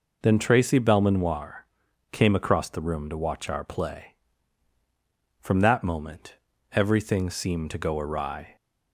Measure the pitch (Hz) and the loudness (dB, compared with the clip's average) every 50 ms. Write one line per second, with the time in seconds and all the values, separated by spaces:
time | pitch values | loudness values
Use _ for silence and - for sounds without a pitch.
0 | _ _ _ _ - 113 110 104 - - 120 123 123 - - 131 117 113 107 101 | _ _ _ _ 4 4 4 4 4 4 4 4 4 4 2 2 4 4 4 6
1 | 101 101 98 92 90 85 78 73 73 - - - _ _ _ _ _ _ _ _ | 4 4 2 2 0 -2 -4 -4 -8 -12 -16 -20 _ _ _ _ _ _ _ _
2 | _ _ - - 117 107 98 92 - - 101 82 78 - - 87 78 85 82 76 | _ _ 0 2 4 4 4 2 2 2 2 2 2 -4 -8 -6 -4 -4 -4 -4
3 | 73 76 78 80 80 80 73 - - - 69 - - - - - 90 85 80 80 | -6 -8 -6 -4 -4 -4 -4 -6 -6 -6 -6 -6 -6 -8 -6 -6 -6 -6 -8 -12
4 | - - _ _ _ _ _ _ _ _ _ _ _ _ _ _ _ _ _ _ | -18 -20 _ _ _ _ _ _ _ _ _ _ _ _ _ _ _ _ _ _
5 | _ _ _ _ _ _ _ _ _ - 101 95 98 110 123 - - 90 82 78 | _ _ _ _ _ _ _ _ _ 0 2 4 4 4 2 2 -2 -4 -4 -4
6 | 76 78 78 - _ - - _ _ _ _ _ _ _ - 107 101 101 110 107 | -8 -10 -14 -16 _ -20 -20 _ _ _ _ _ _ _ 0 0 2 2 2 0
7 | - - 110 95 92 87 - - - 98 87 82 80 76 - 82 - 82 78 76 | 2 0 -2 -2 -2 -4 -6 -6 -4 -4 -4 -4 -6 -6 -8 -6 -4 -4 -4 -4
8 | 76 73 76 76 71 71 71 73 73 - - _ _ _ _ _ _ _ | -4 -4 -6 -6 -6 -6 -8 -12 -14 -18 -20 _ _ _ _ _ _ _